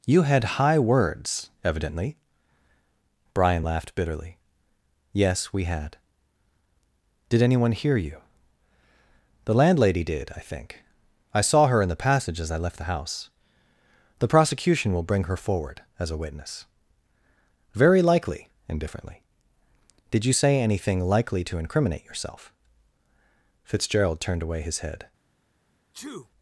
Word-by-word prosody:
"You 175 +9 +6
had 140 -3 +2
high 150 +3 +4
words, 120 - 0
evidently?" 80 - -4 1.2
Brian 90 -3 +2
laughed 80 0 -5
bitterly. 85 -1 -6 0.7
"Yes, 100 -2 0
we 95 -2 -2
had." 80 -3 -7 1.3
"Did 120 -1 +4
anyone 120 -1 +4
hear 140 +5 0
you?" 80 -9 -6 1.2
"The 110 - 0
landlady 130 - +5
did, - - -6
I - - -12
think. - - -14 0.5
I 105 - +2
saw 150 +9 +6
her 120 -5 +3
in 95 - +1
the 85 - -5
passage 130 -11 0
as 80 0 -6
I 80 - -4
left 85 +2 -6
the - - -8
house." - - -6 0.9
"The 120 - +1
prosecution 155 - +3
will 85 -1 -2
bring 100 +2 -1
her 95 -1 -4
forward - - -5 0.2
as 90 -2 -5
a 80 - -6
witness." 75 -2 -11 1.1
"Very 175 - +6
likely," 170 0 +1 0.2
indifferently. 80 0 -10 0.9
"Did 110 +2 0
you 130 - +4
say 140 +1 +4
anything 100 -4 0
likely 95 -1 0
to 85 - -6
incriminate 120 - -2
yourself?" - - -11 1.1
Fitzgerald 100 -7 0
turned 85 0 -4
away 80 -1 -6
his - - -4
head. - - -11
100 Hz, 125 wpm, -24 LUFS, 85-130 Hz, 1.3 s, You